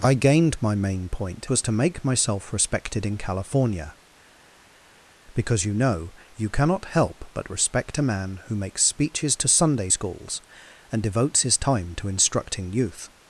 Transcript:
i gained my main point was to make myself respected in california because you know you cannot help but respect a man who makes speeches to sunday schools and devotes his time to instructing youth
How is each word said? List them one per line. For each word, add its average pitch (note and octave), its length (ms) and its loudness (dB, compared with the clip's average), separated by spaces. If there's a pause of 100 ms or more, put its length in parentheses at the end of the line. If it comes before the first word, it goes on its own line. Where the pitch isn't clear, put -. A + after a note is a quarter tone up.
i C3+ 120 6
gained C#3+ 440 4
my G#2+ 140 2
main F#2+ 360 -2
point - 420 -6
was B2+ 120 2
to A2+ 100 -2
make C3 300 0
myself A#2 520 0
respected - 500 -2
in G#2 140 -2
california G2 800 -2 (1400)
because A2 300 0
you G#2 80 0
know G2+ 400 0 (220)
you G#2+ 160 -4
cannot D#3 360 2
help - 460 -2
but - 160 -6
respect - 480 -2
a D3 60 0
man F#2+ 440 -2
who A2 100 -4
makes G2 280 -2
speeches - 520 0
to - 100 -2
sunday B2+ 440 4
schools - 540 -4 (520)
and A2 100 0
devotes A2+ 380 2
his A#2+ 160 2
time F#2 380 0
to - 120 -6
instructing F#2+ 640 -2
youth G#2+ 380 -2 (200)